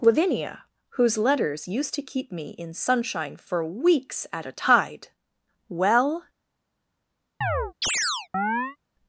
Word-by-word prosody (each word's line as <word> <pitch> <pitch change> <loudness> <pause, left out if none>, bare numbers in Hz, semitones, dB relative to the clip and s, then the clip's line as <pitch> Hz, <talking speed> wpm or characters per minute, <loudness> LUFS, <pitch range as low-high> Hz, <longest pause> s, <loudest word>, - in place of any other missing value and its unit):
Lavinia, 270 +11 +3 0.3
whose 240 -3 +3
letters 215 - +1
used 250 +11 -3
to 290 - -2
keep 260 -2 -6
me 160 -5 -8
in 170 -1 -10
sunshine 190 - -1
for 175 -3 -3
weeks 265 - +1
at - - -6
a - - -8
tide! - - +3 0.6
Well! 240 - +3
230 Hz, 100 wpm, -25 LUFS, 175-270 Hz, 0.6 s, Lavinia